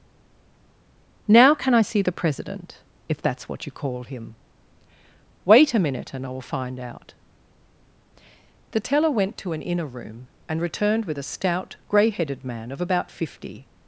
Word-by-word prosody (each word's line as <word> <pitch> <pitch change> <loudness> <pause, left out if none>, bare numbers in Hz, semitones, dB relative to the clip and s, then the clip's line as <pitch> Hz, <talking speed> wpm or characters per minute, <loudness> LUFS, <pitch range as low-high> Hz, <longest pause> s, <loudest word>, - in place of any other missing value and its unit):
Now 250 +8 +9
can 260 -4 +1
I 230 - +7
see 210 -1 0
the 180 - -1
president, 160 -4 -5 0.2
if - - -3
that's - - -3
what - - -8
you - - -9
call 125 -3 -6
him?" 115 -3 -12 1.1
"Wait 245 +8 +8
a 225 - +4
minute 140 -6 -3
and 130 0 -6
I 130 - -7
will 130 0 -8
find 130 -1 -6
out." 125 -1 -12 1.6
The 220 - 0
teller 295 +7 +2
went 205 -5 -1
to 175 -4 -5
an 155 - -6
inner 175 -2 -3
room 120 -2 -13 0.2
and 160 0 -2
returned 210 +6 0
with 155 -4 -5
a 140 - -6
stout, 180 +5 -3
gray 210 +2 +4
headed 140 - -5
man 120 -1 -8
of 140 - -8
about 180 0 -1
fifty. 165 -5 -9
170 Hz, 165 wpm, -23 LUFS, 130-210 Hz, 1.6 s, Now